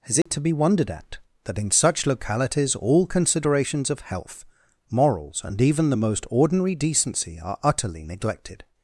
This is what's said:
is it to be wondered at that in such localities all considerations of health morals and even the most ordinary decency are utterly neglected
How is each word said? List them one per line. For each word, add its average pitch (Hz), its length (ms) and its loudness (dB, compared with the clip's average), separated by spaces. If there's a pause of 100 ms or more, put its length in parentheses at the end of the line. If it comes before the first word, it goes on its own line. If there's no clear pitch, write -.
is 120 100 0
it - 140 2
to 147 100 -4
be 156 100 0
wondered 160 380 2
at - 300 -12 (240)
that 95 160 -6
in 104 100 -4
such - 380 2
localities 131 680 -2
all 127 300 4
considerations 147 880 0
of 143 100 -4
health - 420 -12 (460)
morals 110 540 0
and 98 180 -2
even 147 300 4
the 127 60 2
most 107 320 0
ordinary 180 440 2
decency 135 640 -2
are 87 240 -8
utterly 92 400 -2
neglected 90 640 -8 (200)